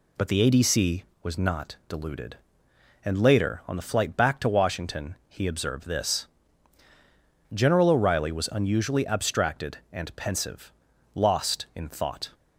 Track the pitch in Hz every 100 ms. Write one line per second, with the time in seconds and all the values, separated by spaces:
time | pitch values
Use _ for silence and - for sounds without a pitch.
0 | _ - 101 98 123 127 120 117 90 87
1 | - _ 87 82 92 80 73 - _ 80
2 | 78 69 65 - _ _ _ _ _ _
3 | 104 95 120 135 82 - - 90 - 113
4 | 92 85 123 139 120 101 92 - 87 82
5 | 76 92 _ - 92 80 73 71 82 80
6 | - - - _ _ _ _ _ _ _
7 | _ _ _ _ _ 104 131 175 175 151
8 | 101 82 78 80 - 107 98 110 110 139
9 | - 107 - - 85 - 76 - _ 95
10 | 85 - - 92 - - - _ _ _
11 | _ - 104 87 - - - - 78 -
12 | 73 - - _ _